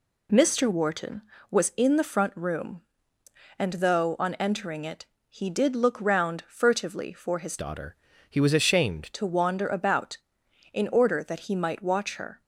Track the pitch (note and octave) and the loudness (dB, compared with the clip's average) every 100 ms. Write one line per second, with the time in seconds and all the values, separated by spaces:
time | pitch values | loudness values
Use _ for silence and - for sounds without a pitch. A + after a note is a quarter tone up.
0 | _ _ _ G#3+ E4+ - B3 E3+ D3+ D#3 | _ _ _ 6 6 2 0 0 -2 -4
1 | - G#3 _ - - G3+ F3 - B3+ D4 | -10 -12 _ -20 0 0 0 2 2 2
2 | D4+ G#3 G3 - F3 D#3 - F3 _ _ | 2 0 0 -2 -6 -4 -6 -14 _ _
3 | _ _ - _ - - F#3+ F3 F3+ E3+ | _ _ -20 _ -20 -6 -4 0 2 4
4 | E3 D#3+ F3+ - G3+ G#3 F3 D#3 D#3 D#3+ | 2 -2 -4 -2 -2 -2 -4 -8 -10 -12
5 | - _ _ - F#3+ E3+ C#4 B3 B3 A#3+ | -18 _ _ -8 -4 0 0 2 0 0
6 | G3+ F#3+ E3+ E3 - - A#3+ A#3 F3 F3 | 0 2 0 -4 -12 2 2 2 -4 -8
7 | - - - F3 E3+ - C#2+ D#2 C#2+ - | -10 -10 -6 -4 -6 -8 -8 -8 -12 -16
8 | _ _ _ D3 C#3+ D3+ - F#3 B2 D#2+ | _ _ _ 2 2 4 4 2 2 -2
9 | - - G3+ F3 F3+ F#3+ G3+ F#3 G3 D3+ | -10 -6 -2 0 0 0 -4 0 2 0
10 | - - _ _ _ _ _ - G#3 A#3 | -2 -18 _ _ _ _ _ -4 0 2
11 | A#3+ D#3 - E3 - F#3+ E3+ - F3+ F#3+ | 2 0 -4 -8 -4 -2 -2 -2 -2 -2
12 | G#3 - - - | -4 -10 -12 -14